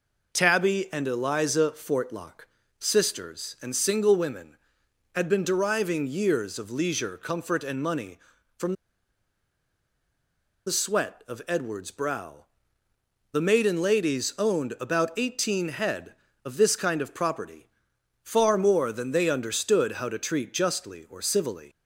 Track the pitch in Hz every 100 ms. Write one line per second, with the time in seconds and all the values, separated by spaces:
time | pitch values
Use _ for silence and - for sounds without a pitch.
0 | _ _ _ - 175 175 196 196 190 151
1 | 131 120 131 151 151 147 156 - - 135
2 | 123 107 85 - - _ _ _ - 208
3 | - - 87 80 - - 127 127 - 214
4 | 208 190 160 101 80 _ _ _ _ _
5 | _ 180 175 196 180 185 196 220 185 165
6 | 139 156 208 139 101 104 104 127 175 147
7 | 107 90 - 170 165 165 143 131 151 160
8 | 98 90 _ _ _ _ 175 190 _ _
9 | _ _ _ _ _ _ _ _ _ _
10 | _ _ _ _ _ _ - - - 202
11 | 113 - - 117 123 175 120 101 92 -
12 | 143 127 85 73 _ _ _ _ _ _
13 | _ _ _ 147 170 226 214 170 185 220
14 | 165 135 117 - 214 175 131 113 123 165
15 | 165 - 254 - - 196 170 139 202 95
16 | 87 _ _ _ 135 135 214 - 185 160
17 | 135 - 170 160 82 80 _ _ _ _
18 | _ _ - 226 220 208 196 185 123 110
19 | 127 156 170 135 113 - - 202 117 101
20 | 123 110 - 156 113 - 180 - 101 90
21 | 80 92 - 202 147 87 73 _